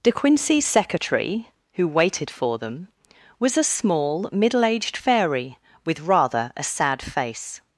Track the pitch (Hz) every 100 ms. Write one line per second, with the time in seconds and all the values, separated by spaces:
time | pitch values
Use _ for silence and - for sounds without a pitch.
0 | 240 - 285 294 - 302 - 226 185 170
1 | - 117 - 214 226 _ _ - 175 156
2 | 175 - 147 - 123 113 113 127 185 _
3 | _ _ - _ 254 311 302 - 208 160
4 | 143 156 202 196 226 247 226 226 - -
5 | - 233 175 135 127 123 _ _ 165 156
6 | 160 185 131 117 120 - 151 - 147 135
7 | - - 123 110 - - _